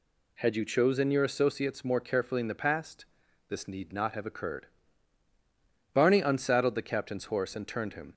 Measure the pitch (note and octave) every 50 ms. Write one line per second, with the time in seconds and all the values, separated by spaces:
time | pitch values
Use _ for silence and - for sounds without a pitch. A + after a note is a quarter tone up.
0 | _ _ _ _ _ _ _ - - A#2 G#2+ A2+ G#2+ - - B2 A#2+ C3 C3+ B2+
1 | C#3 C#3 C#3+ C#3+ C#3 C3 - - C#3+ C#3+ - - C#3+ C#3 - - - B2+ B2+ B2
2 | - - - B2+ A#2+ - C3 B2 A#2 A2 G2+ - - C#3+ D3+ D#3+ D#3 - - -
3 | - _ _ _ _ _ _ _ _ _ G2+ G2 - - F#2+ F#2+ F#2 E2 F#2 G2+
4 | G#2+ A2 - A2 G2+ G#2+ - - G2+ E2+ D2 C#2+ - _ _ _ _ _ _ _
5 | _ _ _ _ _ _ _ _ _ _ _ _ _ _ _ _ _ _ _ C3+
6 | D3+ F3+ G3+ G3+ D3 C#3+ C3+ C3 - - B2 B2 B2 B2+ G#2+ A2+ - - A#2+ G#2+
7 | - - G#2 F#2+ - - A2 G2+ F#2+ - - A2 G2+ - - B2 A2 G#2 - -
8 | D2+ C#2+ -